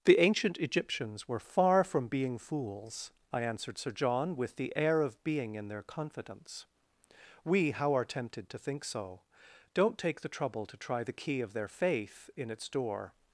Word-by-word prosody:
"The 360 - +12
Ancient 205 0 +6
Egyptians 105 - -1
were 120 -2 -2
far 185 - +6
from 150 -8 0
being 130 -2 -1
fools," 115 -4 -6 0.2
I 120 - -1
answered 115 -3 -4
Sir - - -4
John 130 +9 +1
with 125 -4 -3
the 130 -2 -4
air 155 +1 +5
of 115 -9 -2
being 145 -8 -1
in 105 -1 -8
their 105 0 -8
confidence. 155 -2 -9 0.8
"We 175 -2 +5
how 145 0 +2
are 125 -2 +3
tempted 115 -6 -7
to - - -9
think 145 0 -5
so, 95 -5 -6 0.5
don't 210 +6 +5
take 165 -5 -1
the - - -7
trouble 115 -8 -3
to - - -15
try 120 -2 -2
the - - -5
key 140 -5 -2
of 110 -5 -6
their 105 -1 -4
Faith 110 - -1
in 135 -6 -6
its 110 - -7
door. 115 -8 -3
130 Hz, 185 wpm, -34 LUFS, 110-155 Hz, 0.8 s, The